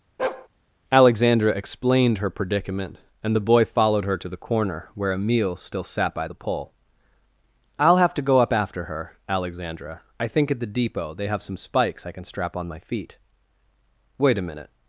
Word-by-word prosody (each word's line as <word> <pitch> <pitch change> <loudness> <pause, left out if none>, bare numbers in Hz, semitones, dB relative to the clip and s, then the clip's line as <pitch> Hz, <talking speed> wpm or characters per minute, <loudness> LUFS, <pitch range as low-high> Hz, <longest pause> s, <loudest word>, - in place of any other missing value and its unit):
Alexandra 120 -3 +7
explained 125 +3 +2
her 100 -1 -2
predicament, 95 0 -4 0.2
and 110 0 -1
the 110 - +3
boy 115 +2 +6
followed 110 -4 +2
her 100 -1 0
to 90 +1 -9
the 90 - -9
corner, 100 -8 -3
where 100 -1 -1
Emil 100 -1 0
still - - -7
sat - - -2
by - - -4
the - - -13
pole. - - -6 1.1
"I'll 170 +5 +7
have 180 -2 +4
to 145 - -1
go 135 -1 +5
up 120 +1 +3
after 100 -5 -1
her, - - -9
Alexandra. 90 -3 -5 0.2
I 115 - -1
think 145 +5 +1
at 140 - -1
the 120 - -4
depot 115 +2 -3
they 100 - -5
have 105 -1 -3
some 95 - -8
spikes - - -1
I - - -8
can - - -13
strap 85 -1 -6
on 90 -1 -5
my 80 -2 -10
feet. - - -8 1.0
Wait 135 -5 +4
a 95 - -2
minute." 75 -4 -10
105 Hz, 180 wpm, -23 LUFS, 95-120 Hz, 1.1 s, Alexandra